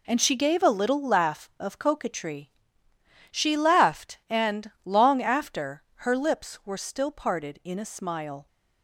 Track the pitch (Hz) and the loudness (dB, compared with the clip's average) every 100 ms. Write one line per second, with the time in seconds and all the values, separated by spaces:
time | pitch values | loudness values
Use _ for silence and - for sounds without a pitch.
0 | - 240 - 254 285 339 349 190 208 285 | -2 0 2 2 2 4 4 2 0 0
1 | 269 196 160 151 - _ 190 - 196 202 | 2 2 2 -2 -16 _ -10 -4 -2 -2
2 | - - 170 143 147 _ _ _ _ _ | -6 -8 -10 -10 -14 _ _ _ _ _
3 | _ _ - - 311 302 311 349 185 156 | _ _ -12 -2 0 2 4 6 4 2
4 | - - _ 226 220 208 208 _ - 202 | -18 -20 _ -2 -2 -4 -10 _ 0 4
5 | 254 269 220 277 294 - 139 143 _ _ | 6 4 0 -2 -4 -8 -8 -10 _ _
6 | 247 254 302 277 - - - 196 - - | -2 0 0 -2 -6 -16 -10 -10 -8 -4
7 | 285 - 240 170 147 143 175 185 214 - | -6 -4 -4 -4 -6 -12 -10 -8 -8 -10
8 | 185 165 151 143 143 _ _ _ | -8 -6 -8 -12 -16 _ _ _